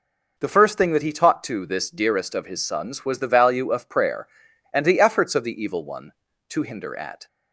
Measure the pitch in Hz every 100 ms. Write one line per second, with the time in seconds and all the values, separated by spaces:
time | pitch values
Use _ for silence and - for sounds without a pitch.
0 | _ _ _ _ 135 196 208 - 180 156
1 | 156 - 170 - - 107 87 92 - 87
2 | 110 101 90 98 87 90 - 80 95 139
3 | 135 131 131 120 123 127 127 - - 143
4 | 92 55 - _ _ _ _ 139 147 185
5 | 220 - 170 143 117 107 104 90 71 67
6 | 71 _ _ _ _ 156 147 110 73 -
7 | - - - _ _